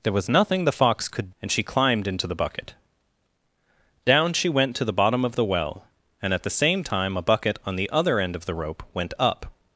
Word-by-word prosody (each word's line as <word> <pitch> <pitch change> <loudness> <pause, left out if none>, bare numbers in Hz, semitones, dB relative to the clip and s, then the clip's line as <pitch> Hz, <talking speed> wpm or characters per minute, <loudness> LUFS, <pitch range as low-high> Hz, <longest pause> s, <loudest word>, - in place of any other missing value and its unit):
There 110 - 0
was 100 -2 -1
nothing 185 -1 +3
the 145 - +4
fox 130 -5 +2
could 95 - -8
and 100 - -8
she 115 - +2
climbed 120 -5 +1
into 95 -2 -2
the - - -5
bucket. - - -6 1.3
Down 155 +7 +5
she 175 +2 +2
went 135 -5 +2
to 135 - -1
the 110 - -2
bottom 125 +5 +2
of 120 -1 -3
the 120 - +1
well, 95 -5 -3 0.3
and - - -2
at - - -1
the - - -4
same 175 +6 +3
time 95 - -2
a 90 - -4
bucket 110 +2 +1
on 95 - -4
the 95 +2 -2
other 155 -6 +2
end 90 -2 -2
of 90 -1 -9
the - - -5
rope 80 -1 -7
went - - -5
up. - - 0
110 Hz, 230 wpm, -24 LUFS, 95-135 Hz, 1.3 s, Down